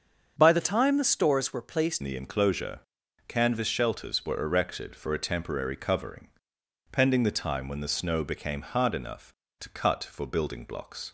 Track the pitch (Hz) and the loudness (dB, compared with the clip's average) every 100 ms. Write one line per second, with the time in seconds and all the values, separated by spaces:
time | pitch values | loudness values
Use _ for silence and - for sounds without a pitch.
0 | _ _ _ - 156 165 - 208 277 285 | _ _ _ 6 8 8 2 2 2 2
1 | 269 - 165 135 135 127 - 160 165 - | 0 2 4 2 0 -6 -4 0 0 -2
2 | 67 65 65 - 101 90 50 50 _ _ | -4 -4 -4 2 4 2 -4 -8 _ _
3 | _ _ - 120 120 113 110 - 120 104 | _ _ -6 0 2 2 -2 0 0 0
4 | 57 - 78 - 76 87 - - 53 - | -4 -4 -2 -2 2 2 2 -6 -10 -8
5 | - 76 - 87 82 71 65 69 - 92 | -4 -4 -2 -4 -2 -2 -2 -4 0 0
6 | 53 50 - _ _ _ _ _ _ - | -2 -14 -20 _ _ _ _ _ _ 2
7 | 135 127 110 - 82 67 67 73 73 - | 4 4 2 0 -2 -4 -4 -6 -4 -2
8 | 87 82 73 78 80 73 - 123 123 82 | 0 0 0 -4 -4 -6 -4 0 0 -2
9 | 58 55 - _ _ _ - - 101 - | -6 -12 -16 _ _ _ -16 -2 0 0
10 | - - 69 85 76 60 58 50 - - | -6 -8 -2 -2 -2 -6 -10 -10 -10 -14
11 | - | -12